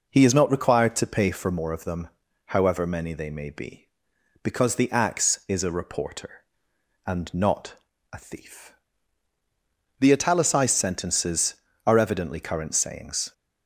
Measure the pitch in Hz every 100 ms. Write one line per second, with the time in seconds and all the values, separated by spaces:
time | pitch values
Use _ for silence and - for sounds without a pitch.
0 | _ 139 131 139 143 135 - 120 117 -
1 | 113 - 95 87 95 87 80 82 - 85
2 | 82 _ _ _ _ 101 95 87 87 85
3 | 82 78 76 76 73 71 - - _ _
4 | _ _ _ _ - - 123 - 123 117
5 | 107 - - - - 95 92 87 - -
6 | 69 - - - _ _ _ _ _ _
7 | - 90 82 87 101 - - - _ _
8 | _ - - - - - - _ _ _
9 | _ _ _ _ _ _ _ _ _ _
10 | 135 139 - 175 156 143 127 - 98 92
11 | 90 - 87 82 - - _ _ - 113
12 | 110 101 82 80 - 82 78 - 71 -
13 | - - - _ _ _